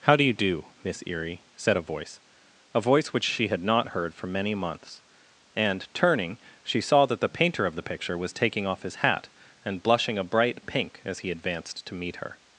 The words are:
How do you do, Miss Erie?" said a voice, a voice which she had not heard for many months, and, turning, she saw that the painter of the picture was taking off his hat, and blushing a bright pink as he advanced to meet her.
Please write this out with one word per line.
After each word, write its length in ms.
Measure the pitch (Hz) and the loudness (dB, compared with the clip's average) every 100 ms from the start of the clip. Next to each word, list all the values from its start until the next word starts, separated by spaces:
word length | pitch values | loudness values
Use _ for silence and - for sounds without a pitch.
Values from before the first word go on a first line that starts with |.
How 100 | - | 8
do 80 | 147 | 6
you 100 | 139 | 6
do, 320 | 110 101 82 - - | 2 0 0 -6 -10
Miss 220 | 95 - - | -8 -8 -6
Erie?" 380 | 87 82 90 _ - | -6 -6 -8 _ -2
said 180 | - 95 | 2 2
a 60 | |
voice, 380 | 82 76 78 - _ _ _ _ _ | 0 -8 -8 -16 _ _ _ _ _
a 60 | 120 | 0
voice 320 | 110 143 156 | 4 4 4
which 140 | 123 - | -2 -2
she 220 | - 107 | -2 0
had 140 | 95 | 0
not 260 | 95 117 - | 2 0 0
heard 260 | 95 85 | -4 -4
for 140 | - 92 | -6 -6
many 260 | 95 101 | -2 -2
months, 480 | 104 87 80 - - _ _ _ _ _ | -2 -4 -8 -14 -20 _ _ _ _ _
and, 320 | - 107 95 - | 0 0 0 -6
turning, 460 | - 175 139 85 110 - - | 0 2 2 -2 -8 -16 -16
she 160 | - 117 | -4 -2
saw 240 | - 143 | 4 4
that 160 | 135 120 | 4 2
the 80 | 110 | -2
painter 380 | - 175 - 95 | 2 0 2 -2
of 100 | 82 | -2
the 60 | |
picture 340 | - 85 - 87 | -8 -8 -4 -4
was 160 | 90 | -4
taking 340 | - 117 110 98 | 0 0 0 -2
off 160 | 92 | -4
his 220 | 95 - | -6 0
hat, 240 | 135 98 - _ - - | 0 0 -6 _ -20 -10
and 200 | 104 95 | -6 -2
blushing 360 | 113 117 - 104 | 2 2 2 -2
a 60 | |
bright 420 | 90 113 120 - - | 0 2 2 0 -4
pink 360 | 139 - - | -4 -4 -6
as 140 | 107 90 | -8 -6
he 120 | 95 | -6
advanced 540 | 82 90 85 - - - | -4 -4 -6 -8 -14 -10
to 80 | |
meet 220 | 92 87 - | -8 -8 -8
her. 240 | - - _ | -12 -12 _